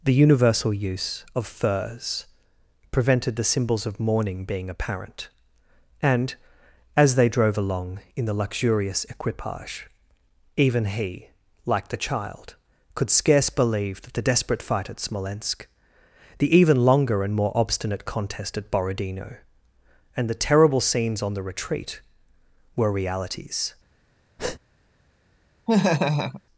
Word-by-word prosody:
The 135 Hz, -4 st, +4 dB
universal 125 Hz, -7 st, +6 dB
use 100 Hz, -2 st, -4 dB
of -, -, -2 dB
furs 105 Hz, +4 st, -3 dB, 0.6 s
prevented 130 Hz, -2 st, +2 dB
the 115 Hz, -, -2 dB
symbols 115 Hz, -3 st, +1 dB
of 105 Hz, -2 st, -7 dB
mourning 110 Hz, -4 st, -1 dB
being 95 Hz, -2 st, -5 dB
apparent, 90 Hz, -, -8 dB, 0.7 s
and, 130 Hz, 0 st, +1 dB, 0.6 s
as 140 Hz, -3 st, +6 dB
they 120 Hz, -2 st, +6 dB
drove 110 Hz, -2 st, +2 dB
along 95 Hz, -1 st, -4 dB, 0.2 s
in 130 Hz, -, -3 dB
the 105 Hz, -1 st, -3 dB
luxurious 105 Hz, -2 st, 0 dB
equipage, -, -, -8 dB, 0.6 s
even 125 Hz, -5 st, +3 dB
he, 100 Hz, -2 st, -6 dB, 0.4 s
like -, -, -1 dB
the -, -, -5 dB
child, -, -, -6 dB, 0.4 s
could -, -, -2 dB
scarce 145 Hz, -3 st, +6 dB
believe 105 Hz, -7 st, -1 dB
that 125 Hz, -, -19 dB
the -, -, -3 dB
desperate 130 Hz, -3 st, +1 dB
fight -, -, -3 dB
at -, -, -12 dB
Smolensk, 100 Hz, +2 st, -5 dB, 0.7 s
the 145 Hz, +4 st, +5 dB
even 155 Hz, -9 st, +7 dB
longer 130 Hz, -6 st, +4 dB
and 105 Hz, +1 st, -3 dB
more 105 Hz, -1 st, +1 dB
obstinate 110 Hz, -2 st, -1 dB
contest 100 Hz, -1 st, -6 dB
at 105 Hz, 0 st, -7 dB
Borodino, 95 Hz, 0 st, -4 dB, 0.8 s
and 115 Hz, -2 st, -1 dB
the 115 Hz, -, -1 dB
terrible 150 Hz, -3 st, +6 dB
scenes 115 Hz, -3 st, +1 dB
on 100 Hz, 0 st, -3 dB
the 95 Hz, -, -5 dB
retreat, 95 Hz, -1 st, -6 dB, 0.8 s
were 110 Hz, -4 st, +2 dB
realities. 95 Hz, -1 st, -4 dB
110 Hz, 120 wpm, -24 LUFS, 100-125 Hz, 0.8 s, even